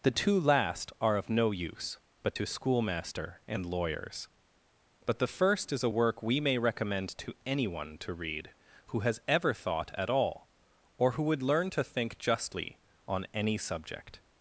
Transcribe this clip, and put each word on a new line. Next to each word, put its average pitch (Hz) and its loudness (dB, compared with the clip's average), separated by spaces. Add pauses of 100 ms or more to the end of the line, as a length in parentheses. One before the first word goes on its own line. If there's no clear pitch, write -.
The 139 6
two 196 4
last 139 2
are 110 6
of 98 0
no 113 4
use - -6 (240)
but - 0
to 101 -2
schoolmaster 92 -2
and 95 -4
lawyers: 87 -4 (760)
but - 0
the 127 2
first - 0
is 127 -2
a 123 2
work 113 2
we 120 2
may 139 2
recommend 104 0
to - -10 (140)
anyone 85 -2
to - -6
read 80 -6 (360)
who 117 -2
has 113 0
ever 151 2
thought 82 -2
at 95 -2
all, 123 0 (500)
or 123 4
who 143 -2
would 151 0
learn 156 2
to 143 -2
think - -4
justly - -2 (300)
on 95 -2
any 107 0
subject. - -8 (200)